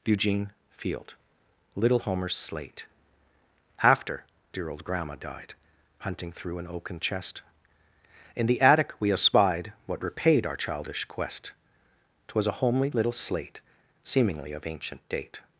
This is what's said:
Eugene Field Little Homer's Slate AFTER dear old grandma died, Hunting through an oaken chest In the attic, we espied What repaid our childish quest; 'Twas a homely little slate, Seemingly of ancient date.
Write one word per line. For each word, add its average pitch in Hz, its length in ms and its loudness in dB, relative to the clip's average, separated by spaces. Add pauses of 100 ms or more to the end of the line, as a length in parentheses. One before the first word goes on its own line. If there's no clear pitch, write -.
Eugene 101 480 0 (200)
Field - 420 -8 (640)
Little 120 240 4
Homer's 92 360 -2
Slate - 520 -8 (960)
AFTER 117 420 4 (280)
dear 85 160 -4
old 76 160 -10
grandma 85 300 -4
died, 69 400 -12 (440)
Hunting 90 320 -8
through 87 260 -8
an 87 120 -8
oaken 85 320 -8
chest - 400 -6 (920)
In 117 140 0
the 123 140 4
attic, 143 400 6
we 101 100 4
espied 95 600 4 (140)
What 87 140 -4
repaid 131 460 2
our 73 80 -4
childish 76 520 -6
quest; - 480 -8 (760)
'Twas 104 180 2
a 101 160 -2
homely 131 300 2
little 117 240 0
slate, - 480 -4 (420)
Seemingly 80 480 0
of 76 140 -8
ancient - 420 -8
date. - 320 -6 (200)